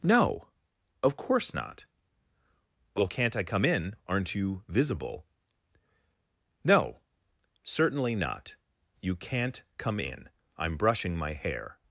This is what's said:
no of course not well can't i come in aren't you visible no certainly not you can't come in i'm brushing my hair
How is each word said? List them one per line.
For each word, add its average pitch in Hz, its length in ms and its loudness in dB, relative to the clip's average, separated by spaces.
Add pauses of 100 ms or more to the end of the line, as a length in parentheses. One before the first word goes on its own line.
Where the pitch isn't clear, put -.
no 165 460 4 (540)
of 143 140 4
course - 360 0
not - 320 -8 (1080)
well 101 120 4
can't 120 280 -2
i 104 80 0
come 101 220 0
in 107 300 -2 (120)
aren't 95 280 -2
you 98 320 -2
visible 73 580 -2 (1400)
no 123 360 4 (640)
certainly 127 520 2
not 69 400 -4 (460)
you 92 140 0
can't 123 480 -4 (140)
come 104 220 -2
in 67 300 -8 (280)
i'm 80 200 -2
brushing 101 380 2
my 78 180 -2
hair 71 460 -8 (120)